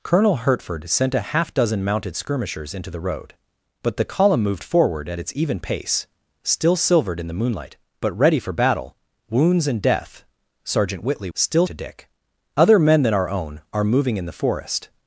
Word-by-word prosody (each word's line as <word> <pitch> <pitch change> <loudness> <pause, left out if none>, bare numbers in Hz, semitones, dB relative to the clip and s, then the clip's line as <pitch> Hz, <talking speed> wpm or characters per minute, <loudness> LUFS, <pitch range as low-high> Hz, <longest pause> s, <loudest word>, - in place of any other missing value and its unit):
Colonel 195 0 +4
Hertford 90 - -2
sent 130 +9 +2
a 130 - -1
half 165 +2 0
dozen 110 -4 +1
mounted 100 -3 -2
skirmishers 115 - -4
into 95 -3 -8
the 85 - -8
road, 90 +1 -6 0.5
but - - -2
the - - +1
column 190 - +3
moved 100 -4 -2
forward 80 - +1
at 85 0 -6
its 85 - -5
even 145 - -1
pace, 90 - -2 0.4
still 170 +3 +3
silvered 160 - +2
in 85 - -7
the 85 - -7
moonlight, 115 +3 -4 0.2
but - - -3
ready - - +5
for - - -7
battle, - - 0 0.3
wounds 160 +7 +3
and 120 -7 -1
death. - - -1 0.4
Sergeant 100 -3 -1
Whitley 120 -7 -3
still 170 +2 +3
to - - -11
Dick: - - -12 0.5
"Other 220 -2 +8
men 155 -2 +5
than 115 -3 +2
our 95 -3 +1
own 80 -6 -6
are 105 -1 0
moving 125 +1 +1
in 90 - -5
the 85 - -8
forest. - - -3
110 Hz, 185 wpm, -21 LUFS, 90-150 Hz, 0.5 s, Other